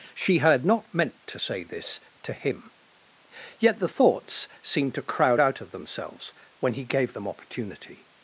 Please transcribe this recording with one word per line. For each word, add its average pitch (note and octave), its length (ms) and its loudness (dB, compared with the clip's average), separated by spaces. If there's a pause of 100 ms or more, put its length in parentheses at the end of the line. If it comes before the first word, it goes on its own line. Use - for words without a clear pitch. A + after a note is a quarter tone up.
(120)
She F3+ 260 2
had C3+ 260 4
not G#3+ 280 0
meant E3 340 -2
to - 120 -14
say F#2+ 260 -6
this E2+ 360 -10 (240)
to A2 100 -6
him. - 400 -6 (840)
Yet A3 200 2
the F#3 100 0
thoughts - 600 2 (140)
seemed C#3 340 -2
to - 60 -4
crowd C3 400 2
out C3+ 220 2
of F#2+ 100 -14
themselves, - 640 -12 (240)
when B2+ 160 0
he C3 100 -6
gave B2+ 280 0
them G2+ 140 -8
opportunity. - 800 -10 (160)